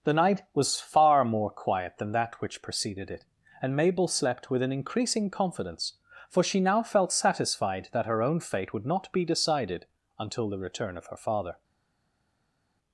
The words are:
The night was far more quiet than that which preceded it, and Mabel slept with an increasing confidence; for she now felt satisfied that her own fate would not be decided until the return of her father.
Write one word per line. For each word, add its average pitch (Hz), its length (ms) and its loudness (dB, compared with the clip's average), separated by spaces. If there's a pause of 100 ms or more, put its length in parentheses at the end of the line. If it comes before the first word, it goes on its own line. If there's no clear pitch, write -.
The 147 100 2
night 185 280 4 (120)
was - 280 0
far 151 420 6
more 107 280 0
quiet 92 480 -4
than 104 140 -4
that 117 280 -2
which - 200 -8
preceded 98 500 -6
it, 85 140 -12 (360)
and 131 140 -2
Mabel 175 320 2
slept - 420 -2
with 127 140 2
an 127 80 0
increasing 208 580 -2
confidence; 107 640 -4 (340)
for 180 160 4
she 190 160 2
now 190 220 4
felt 196 320 2
satisfied 104 800 0
that 117 140 0
her 110 160 0
own 156 180 2
fate - 360 -4
would 107 120 -6
not 175 260 -4
be 180 140 0
decided 147 600 -2 (320)
until 107 300 -4
the 98 100 -4
return 92 380 -6
of 85 100 -14
her - 100 -12
father. 101 420 -4 (1400)